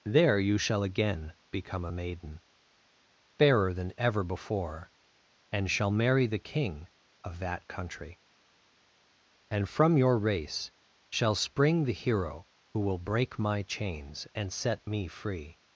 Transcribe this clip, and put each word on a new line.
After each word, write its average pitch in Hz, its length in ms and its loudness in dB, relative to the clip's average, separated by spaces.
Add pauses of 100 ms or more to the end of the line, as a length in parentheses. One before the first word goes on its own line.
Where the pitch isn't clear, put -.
There 117 340 6
you 101 180 4
shall 104 240 0
again 95 520 0 (180)
become 92 340 -6
a 85 60 -6
maiden, 87 500 -6 (960)
fairer 110 360 4
than 90 240 -4
ever 107 260 0
before, 87 680 -6 (600)
and 101 200 -2
shall 101 200 0
marry 123 360 4
the 107 120 -2
king 87 480 -6 (380)
of 85 140 -8
that 90 280 -6
country. 87 520 -10 (1300)
And 101 180 0
from 160 300 6
your 127 220 6
race 101 520 -2 (380)
shall 110 260 2
spring 151 500 2
the 120 80 0
hero 95 540 -2 (260)
who 110 80 0
will 98 180 0
break 104 400 -2
my 104 240 0
chains 76 720 -6
and 98 180 -4
set - 340 -4
me 104 200 -2
free." 80 500 -8 (180)